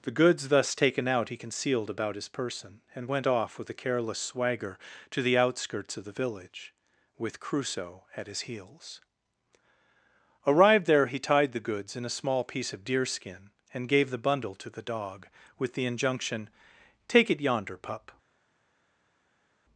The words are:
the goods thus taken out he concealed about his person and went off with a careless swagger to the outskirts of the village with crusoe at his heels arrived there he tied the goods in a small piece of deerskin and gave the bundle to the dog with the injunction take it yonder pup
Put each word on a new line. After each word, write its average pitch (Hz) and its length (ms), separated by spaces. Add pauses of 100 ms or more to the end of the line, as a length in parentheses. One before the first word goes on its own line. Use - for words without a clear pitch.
the 127 80
goods 147 360
thus 135 260
taken 127 340
out 123 220
he 120 80
concealed 117 540
about 104 260
his 104 140
person 113 500 (160)
and 123 120
went 135 200
off 117 300
with 113 100
a - 120
careless 120 400
swagger 120 580 (320)
to 135 120
the 123 140
outskirts 123 640
of 98 80
the 104 80
village 107 600 (440)
with 110 240
crusoe 95 640 (120)
at 104 120
his 101 140
heels 113 600 (1500)
arrived 185 380
there 147 220
he 123 120
tied 143 320
the 113 80
goods 104 380
in 120 80
a 117 100
small 131 300
piece - 260
of 98 140
deerskin 107 640 (240)
and 123 160
gave 139 200
the 127 80
bundle 120 360
to - 160
the 113 120
dog 101 460 (300)
with 127 160
the 131 120
injunction 120 640 (580)
take 233 220
it 147 120
yonder 110 340
pup - 360 (1600)